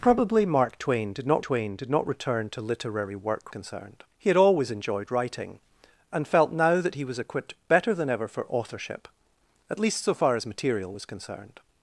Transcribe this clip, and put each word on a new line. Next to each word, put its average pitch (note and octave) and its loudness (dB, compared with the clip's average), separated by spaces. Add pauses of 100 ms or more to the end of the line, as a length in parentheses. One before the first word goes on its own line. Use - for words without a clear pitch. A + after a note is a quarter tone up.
Probably A3+ 4
Mark C3 2
Twain A2 -2
did A#2 -8
not D3 2
Twain A2 -2
did B2 -10
not D3+ 2
return A#2 -2
to B2 -10
literary G#2+ -4
work G#2+ -6
concerned. G2+ -14 (100)
He - -2
had F3 4
always F#3 6
enjoyed G#2 -4
writing A#2 -4 (560)
and D3+ -2
felt E3 4
now E3 2
that F3 -2
he C#3 -8
was B2+ -8
equipped - -8 (120)
better F3+ 4
than D#3+ -2
ever A2+ 0
for - -6
authorship, - -6 (640)
at - -6
least G#3+ 0
so G3 0
far C#3 2
as A2 -4
material G#2 -4
was G2 -12
concerned. G2+ -14 (220)